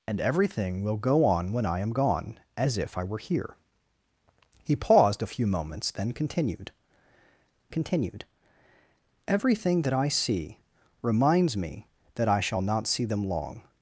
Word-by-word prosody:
And 105 -2 -3
everything 105 - 0
will 105 +1 -1
go 130 +8 +3
on 90 +1 +1
when 120 -2 0
I 85 -1 -1
am 110 +4 -3
gone 120 -4 -1 0.2
as 130 -1 +1
if 95 - -5
I 90 - -2
were 100 +4 -5
here." 110 - -4 1.1
He - - +1
paused 100 +1 +6
a 110 - -2
few 120 +2 -2
moments, 80 -6 -2
then 105 +5 -4
continued 155 +5 -3 1.0
continued: - - -3 1.0
"Everything 200 -5 +2
that 135 -3 -1
I 135 +2 +2
see 120 - 0 0.4
reminds 140 +6 +3
me 80 -10 -7 0.3
that 115 -1 0
I 100 0 +4
shall 95 0 -1
not 110 +3 -1
see 125 - +1
them 105 -3 -2
long. 85 -5 -5
110 Hz, 150 wpm, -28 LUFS, 95-135 Hz, 1.1 s, paused